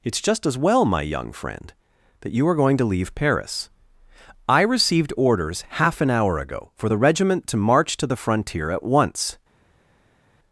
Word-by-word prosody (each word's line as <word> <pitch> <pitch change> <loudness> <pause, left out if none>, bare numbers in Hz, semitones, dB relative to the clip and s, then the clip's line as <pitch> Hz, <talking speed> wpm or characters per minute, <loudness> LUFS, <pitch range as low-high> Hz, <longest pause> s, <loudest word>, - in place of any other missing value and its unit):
"It's - - -3
just 215 -2 -1
as 135 -4 -2
well, 205 - +4
my 80 - 0
young 75 -5 -7
friend, - - -12 0.5
that - - -10
you 130 +7 +1
are 180 - +2
going 135 -2 +3
to 130 - +1
leave 95 -4 -3
Paris. - - -2 0.8
I 160 - +6
received 195 - +2
orders 100 -10 0
half 165 -1 -1
an 145 - +2
hour 105 -9 +1
ago 70 - -11
for 110 - -4
the 110 0 0
regiment 170 - +2
to 115 - -3
march 115 +10 +3
to 150 - -3
the 130 -1 -3
frontier 110 -3 -3
at - - -4
once. - - 0
130 Hz, 175 wpm, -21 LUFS, 105-165 Hz, 0.8 s, I